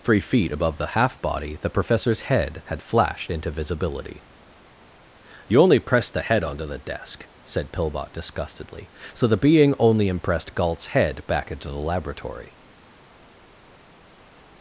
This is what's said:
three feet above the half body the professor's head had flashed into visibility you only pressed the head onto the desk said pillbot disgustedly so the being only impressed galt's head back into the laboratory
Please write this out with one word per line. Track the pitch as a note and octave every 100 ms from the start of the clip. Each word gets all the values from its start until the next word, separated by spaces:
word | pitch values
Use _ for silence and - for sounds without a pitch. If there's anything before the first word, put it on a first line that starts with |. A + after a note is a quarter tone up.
three | - G#2+
feet | - B2+ E2+
above | D2+ E2 D#2
the | D2+
half | G#2+ B2+ -
body | D2+ C#2+ D2 D#2
the | F2
professor's | - - A2+ B2 A2
head | - B2+ C#2+ D#2+
had | - D#2+
flashed | - A2+ G2 - -
into | E2 E2+
visibility | D2+ D2+ E2 D#2+ C#2 - - - - - - - - - - - - - - -
you | A#2
only | F#3 C3
pressed | - B2 -
the | F2
head | - A2
onto | D#2+ C#2+
the | D2+ C2+
desk | - - - - - -
said | - F#2+ C#2+
pillbot | - D#2+ C#2+ C2+
disgustedly | - - - D2 - - - - - -
so | - A#2
the |
being | G#2+ C#3+ D#3+ C#3+ -
only | A2+ A2 G2+
impressed | F2+ - E2 -
galt's | - F2 E2 -
head | C#3 F2 D2 -
back | D#2 -
into | C#2 -
the | C#2+
laboratory | D2+ F2 D2+ C#2 - A#1+ - - - - - - - - - - - - - - - - - - - - - -